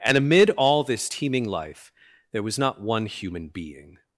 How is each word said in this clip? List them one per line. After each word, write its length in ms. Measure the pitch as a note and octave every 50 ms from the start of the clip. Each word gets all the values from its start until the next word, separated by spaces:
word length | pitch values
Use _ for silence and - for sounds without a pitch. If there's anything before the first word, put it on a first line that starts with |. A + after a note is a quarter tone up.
| A2+
And 140 | A2+ C3+
amid 320 | C#3 C#3 C#3+ D#3+ F#3 G#3 G#3
all 320 | G#3+ - C3+ C3+ D3 D3+ C#3
this 260 | B2+ A#2+ G#2+ -
teeming 380 | - - - D3 C#3 C3 B2+ A#2
life 480 | G#2+ F#2+ E2 D#2 D#2 D2 - - - _ _ _ _ _ _ _ _
there 120 | - A2
was 160 | G#2 A2 G#2+ C3+
not 220 | C#3 C3+ - -
one 260 | G2+ G#2+ A2+ A2 A2
human 420 | G#2 - - G2+ F#2 F2 E2+ E2 D2+
being. 500 | _ F2+ E2 D#2 C#2+ C2+ C#2+ D#2 F2 _ _ _ _